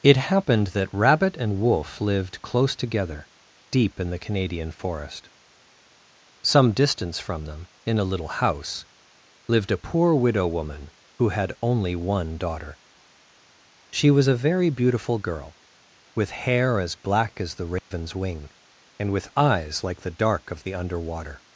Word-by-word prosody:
It 140 -1 +10
happened 130 - +3
that 95 0 -2
Rabbit 155 - +4
and 105 -5 -2
Wolf 115 0 +1
lived 100 -3 -1
close 130 +3 +1
together, 95 -11 -4 0.4
deep 115 -8 +1
in 90 -1 -3
the 90 - -4
Canadian 90 -4 -4
forest. 80 -5 -8 1.1
Some 135 -5 +7
distance 105 - +1
from 75 - -7
them, 75 +3 -12 0.2
in 115 -1 +1
a 95 -2 0
little 85 -5 -4
house, - - -1 0.6
lived 115 -3 +2
a - - -1
poor 170 -1 +4
widow 120 -9 +3
woman 75 -4 -6 0.3
who - - +4
had - - -2
only 115 -7 +1
one 85 -2 -2
daughter. 85 -3 -7 1.1
She 145 - +5
was 140 -1 +6
a 135 +1 +3
very 175 +1 +3
beautiful 125 -3 +1
girl, 80 -8 -7 0.6
with - - -1
hair 125 -2 +2
as 85 -2 -3
black 100 +6 0
as 90 -4 -4
the 90 -1 -8
raven's 90 -1 -7
wing, 90 -6 -6 0.5
and 100 -1 -2
with 95 -1 -3
eyes 90 - +2
like 95 -1 -5
the 90 -3 -8
dark 110 0 +1
of 90 -3 -10
the 95 - -6
underwater. 85 -5 -7
95 Hz, 155 wpm, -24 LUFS, 85-120 Hz, 1.1 s, It